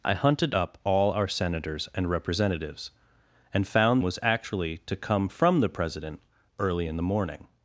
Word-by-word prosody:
I - - +2
hunted 145 +1 +2
up 90 -2 0
all 100 +1 +4
our 105 -1 0
Senators 80 -4 -3
and 90 -2 -2
representatives 85 -2 -2 0.6
and 95 0 +1
found 115 +4 +5
was 90 0 -2
actually 100 -8 0
to 95 - -6
come 100 -1 0
from 170 - +4
the - - +3
President 80 -3 -6 0.4
early 85 -4 0
in 80 +1 -6
the 85 - -3
morning. 95 0 -2
95 Hz, 165 wpm, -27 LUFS, 85-105 Hz, 0.6 s, found